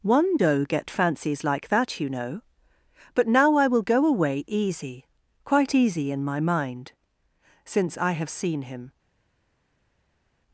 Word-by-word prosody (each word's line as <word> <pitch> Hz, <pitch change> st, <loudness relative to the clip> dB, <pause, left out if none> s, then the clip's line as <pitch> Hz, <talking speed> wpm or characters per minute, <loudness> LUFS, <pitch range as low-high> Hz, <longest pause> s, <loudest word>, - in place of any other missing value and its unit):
One 295 Hz, -, +3 dB
doe 145 Hz, -, +3 dB
get 155 Hz, +1 st, -4 dB
fancies 155 Hz, -5 st, -1 dB
like 145 Hz, -1 st, -2 dB
that, 235 Hz, +2 st, +1 dB
you 150 Hz, -4 st, -3 dB
know. 130 Hz, -, -7 dB, 0.7 s
But 245 Hz, -2 st, +3 dB
now 275 Hz, +6 st, +5 dB
I 280 Hz, -1 st, +5 dB
will 240 Hz, -3 st, +2 dB
go 245 Hz, +9 st, +3 dB
away 150 Hz, -, +1 dB
easy, 165 Hz, -12 st, -5 dB, 0.4 s
quite 280 Hz, -1 st, +2 dB
easy 175 Hz, -, +2 dB
in 140 Hz, 0 st, -4 dB
my 140 Hz, 0 st, -4 dB
mind, 145 Hz, -7 st, -3 dB, 0.7 s
since 185 Hz, -7 st, -2 dB
I 180 Hz, +1 st, 0 dB
have 160 Hz, -2 st, -5 dB
seen 160 Hz, -6 st, -4 dB
him." 130 Hz, 0 st, -13 dB
170 Hz, 140 wpm, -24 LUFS, 140-235 Hz, 0.7 s, now